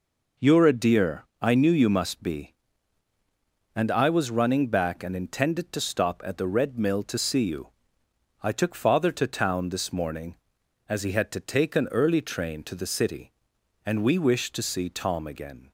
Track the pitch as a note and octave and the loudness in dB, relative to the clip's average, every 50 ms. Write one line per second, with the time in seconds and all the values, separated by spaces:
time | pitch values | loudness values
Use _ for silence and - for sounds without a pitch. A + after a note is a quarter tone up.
0 | _ _ _ _ _ _ _ _ A#2+ C#3 D#3 E3+ E3 D3+ C3 A2+ A2 A#2 A#2 G#2+ | _ _ _ _ _ _ _ _ 4 6 6 8 8 6 4 4 4 4 4 6
1 | F#2+ E2 D2 - - _ _ _ - A2+ B2 B2+ C#3 E3 F3 D3+ B2 G#2+ G2+ F#2 | 4 2 -2 -6 -14 _ _ _ 2 2 4 4 4 4 6 6 4 4 4 2
2 | F2 - - _ - F#2 D#2+ D2 C#2+ - _ _ _ _ _ _ _ _ _ _ | 0 -2 -8 _ -6 -6 -6 -6 -10 -14 _ _ _ _ _ _ _ _ _ _
3 | _ _ _ _ _ _ _ _ _ _ _ _ _ _ _ A2 A2+ A2 - A2+ | _ _ _ _ _ _ _ _ _ _ _ _ _ _ _ -2 -2 0 2 2
4 | C3+ D#3 E3+ E3+ D3 A#2+ A2+ A#2 A#2+ A#2+ C3 C#3 C#3+ A#2 A2 G2 F2+ F2 E2+ - | 2 4 2 0 0 0 0 0 2 2 2 0 0 2 2 0 0 0 -4 -6
5 | - F2+ F#2 F#2 F#2 - - - C3+ D#3+ E3 E3 F3 _ - - - - - - | -8 -6 -6 -6 -6 -8 -2 -2 0 0 0 -4 -6 _ -8 -6 -6 -4 0 0
6 | F#2 F2 F2+ _ - F#2 F#2+ - G2 F#2 F#2 A#2 C#3+ C#3+ B2+ A#2 G#2+ G2 G2 G2+ | 0 0 0 _ -10 -10 -6 -4 -4 0 0 0 0 0 -2 -2 -2 0 0 -2
7 | G2+ - - A#2 - - - C3+ A#2 F2+ D#2 C#2 B1+ - _ _ _ _ _ _ | -4 -4 -6 -4 -4 0 0 0 0 0 -2 -6 -10 -14 _ _ _ _ _ _
8 | _ _ _ _ _ _ _ _ - G#2+ G#2 - F3+ F3 - - - A2+ A#2+ D#3 | _ _ _ _ _ _ _ _ -4 -4 0 0 -2 -2 -4 0 2 2 4 4
9 | D#3 F3 - - C#3 A#2+ - - A2+ F#2+ F#2 F#2 F2+ F2+ F#2 F#2 - - - F2+ | 2 -2 0 -2 -4 -4 -2 -2 0 0 0 -2 -2 -4 -4 -6 -6 -4 -4 -4
10 | E2+ D#2+ D#2+ D#2+ E2 E2+ E2+ _ _ _ _ _ _ _ _ _ _ - G#2+ G#2 | -4 -4 -4 -8 -10 -12 -14 _ _ _ _ _ _ _ _ _ _ -6 -6 -4
11 | G2 G2+ F#2+ A2 G2+ - - G2+ _ - - C3 D#3 D3+ - D#3+ B2 - - A2 | -4 -2 -2 -2 -2 -2 -6 -10 _ -2 0 0 0 2 0 -2 -2 0 0 2
12 | C#3 E3 E3+ D#3 - - - - E2+ E2 D#2+ D#2 D2+ - G2 F2 F#2 - - - | 2 2 2 0 -2 -4 -6 -6 -6 -6 -6 -10 -10 -12 -10 -8 -8 -8 -2 -2
13 | A#2+ F#2+ E2 C2+ - _ _ _ _ _ _ _ _ _ _ _ _ G#2 G#2+ G#2+ | -2 -2 -2 -8 -14 _ _ _ _ _ _ _ _ _ _ _ _ -4 -2 0
14 | G#2 A#2+ E3 F#3+ D#3+ B2+ B2 B2 - - - - - - - F#2+ F2+ F2 _ - | 2 0 0 2 2 2 2 2 -2 -8 -8 -8 -6 -6 -4 -4 -6 -6 _ -4
15 | - G2 F2 D#2+ D#2 D2+ C#2 B1 D2+ C#2+ C2+ B1 B1+ C#2 | -2 -2 -2 -2 -6 -10 -12 -12 -12 -14 -14 -18 -20 -20